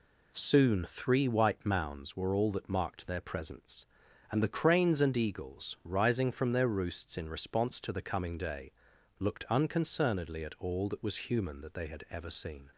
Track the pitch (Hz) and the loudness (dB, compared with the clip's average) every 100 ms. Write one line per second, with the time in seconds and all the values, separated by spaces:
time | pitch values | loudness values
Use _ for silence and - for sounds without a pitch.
0 | _ _ _ - - 143 131 98 85 - | _ _ _ 0 6 6 6 4 -2 -6
1 | - 131 135 110 110 - 104 95 76 71 | 2 2 4 4 4 2 0 0 0 -6
2 | 71 - 95 98 107 98 - 95 85 - | -8 -4 0 2 2 0 -2 -2 -2 -6
3 | - 90 - 85 80 - - - - _ | -6 -6 -4 -6 -6 -12 -10 -12 -12 _
4 | - - - 107 107 - 160 175 180 147 | -20 -20 -4 0 0 4 4 6 4 4
5 | 143 123 113 90 67 65 - - 85 95 | 2 2 0 -2 -12 -10 -12 -10 -2 2
6 | 113 120 131 - 127 123 127 101 90 - | 2 4 0 2 2 2 2 2 -2 -4
7 | - - 80 80 - 113 120 - - 92 | -8 -6 -6 -6 -2 0 0 -4 -6 -6
8 | - 98 90 82 85 71 67 _ _ _ | -4 -2 -2 -4 -4 -6 -10 _ _ _
9 | _ _ 95 - - 120 151 165 160 - | _ _ -2 -2 -2 0 2 0 -2 2
10 | 139 98 80 80 78 - 90 90 101 101 | 2 0 -4 -6 -8 -6 -4 -2 -2 -2
11 | 104 - - 120 90 71 78 - 78 78 | -4 -6 -2 -2 -2 -6 -10 -8 -8 -8
12 | - 87 82 - 85 71 69 | -10 -10 -4 -4 -4 -10 -16